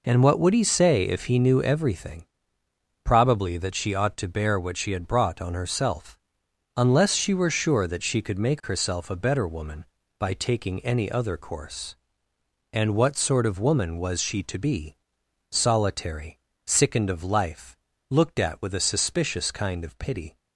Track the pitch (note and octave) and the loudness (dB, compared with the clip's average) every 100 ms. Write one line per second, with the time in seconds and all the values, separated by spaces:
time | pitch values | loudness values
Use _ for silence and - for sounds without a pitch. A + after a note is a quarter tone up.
0 | - B2 C3 E3 F3 A#3 G3+ - F3+ B2 | 4 6 6 6 4 4 2 4 4 4
1 | F#2+ F2+ - B2 B2+ C3 - D3+ D3+ F#2 | 2 -2 0 2 4 4 2 0 0 -2
2 | - D#2+ - _ _ _ _ _ _ _ | -8 -14 -18 _ _ _ _ _ _ _
3 | - A#2 B2 A2 F#2 F2 F#2 - G#2+ G2 | 4 6 6 4 0 -2 -4 -4 -2 0
4 | G#2 - F#2+ G#2 G#2+ G2+ F2+ F2 - F#2 | -2 -2 -6 -2 0 0 -2 -6 -4 -6
5 | E2+ A#2+ G2+ - F2+ F2 F2 - C3+ D#2 | 0 0 0 -2 -6 -4 -4 -2 -2 -4
6 | - - _ _ _ _ _ - B2 C3 | -10 -20 _ _ _ _ _ 2 4 6
7 | G3 - - F#3 F3 - - B2+ F2+ - | 4 2 0 0 0 0 0 2 0 -4
8 | - A2+ G#2 G2 A2+ D3+ - F#2+ - F2+ | -2 -4 -2 -2 -2 -2 -4 -4 -2 -4
9 | - F2+ A#2+ C#3 F2+ E2 D2+ D2+ - _ | -6 -4 0 0 -2 -6 -8 -12 -16 _
10 | _ _ F#2+ F#2+ - A#2+ F#2+ F#2 - B2 | _ _ -6 -4 -2 -2 -2 -4 -2 -2
11 | G#2 B2 A2 E2 - D#2 C#2+ - - - | 0 -2 -4 -6 -8 -12 -10 -12 -14 -16
12 | _ _ _ _ _ _ _ A2+ G#2+ G#2 | _ _ _ _ _ _ _ -2 0 2
13 | C3+ - - C3 A2+ F#2 A#2+ D#3 E2+ E2+ | 2 2 0 2 0 0 0 2 0 -4
14 | F2+ F2+ - G2+ - F#2+ C#3 G#2 D2+ _ | -4 -4 -4 -4 -6 -4 -4 -4 -6 _
15 | _ _ _ _ _ - A#2+ A2 G2+ - | _ _ _ _ _ 0 2 2 0 -2
16 | F2 D2 D#2 - _ _ - - C#3 A#2+ | -8 -8 -12 -16 _ _ -2 2 2 2
17 | G2+ F2 F2+ G#2+ F2 - - _ _ _ | -2 -2 0 0 0 -8 -20 _ _ _
18 | _ C3 E3 - F2+ - G2 F#2+ - G2+ | _ 2 2 0 -2 -2 -6 -4 -2 -2
19 | - F3+ D#3+ F2+ - - G2+ F2+ E2 _ | -2 -2 -2 -4 -6 -4 -4 -4 -8 _
20 | - B2+ D#2+ _ _ | -8 -8 -10 _ _